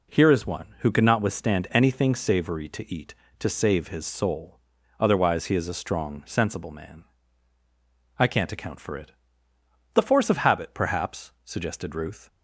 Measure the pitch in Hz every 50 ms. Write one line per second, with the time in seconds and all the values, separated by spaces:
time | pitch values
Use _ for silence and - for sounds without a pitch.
0 | _ _ - - 151 156 143 117 - - 85 78 - - - - - 117 107 -
1 | 110 113 117 110 104 101 - - - 117 101 92 90 - - 120 131 135 127 -
2 | 139 131 127 - - - 98 90 82 - 85 80 76 73 - - - - 87 80
3 | 76 - - _ _ _ _ _ - 107 - - - 107 98 87 80 - 87 80
4 | 76 - - - 107 92 76 76 82 - _ _ _ _ _ _ _ _ _ _
5 | 110 104 104 92 92 85 85 82 - - 101 90 82 87 87 - - - 98 82
6 | 78 73 73 73 - - - - 113 101 - 90 82 82 76 76 78 - 80 80
7 | - _ _ _ _ _ _ _ _ _ _ _ _ _ _ _ _ _ _ _
8 | _ _ _ - 127 120 - 113 92 - - - - - 69 - - - 73 69
9 | - - _ _ _ _ _ _ _ _ _ _ _ _ _ _ _ _ _ 226
10 | 208 - 269 277 226 - 160 - - 143 110 - 85 _ _ - 95 87 - 82
11 | 82 - - - - - _ _ _ - - 101 82 78 - - - 82 76 80
12 | 80 80 - - - _ _ _